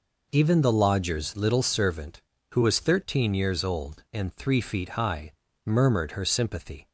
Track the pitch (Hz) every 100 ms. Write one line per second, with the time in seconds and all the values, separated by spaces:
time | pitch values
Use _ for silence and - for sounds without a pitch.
0 | _ _ _ 143 156 170 131 110 101 101
1 | 87 78 78 98 107 123 - - 98 80
2 | 73 - _ _ _ - 117 - - 185
3 | - 139 113 98 98 90 95 85 71 76
4 | _ 110 92 - - 135 - 101 87 -
5 | 113 80 78 _ _ _ - 110 135 101
6 | 80 - 95 - 117 85 - 73 _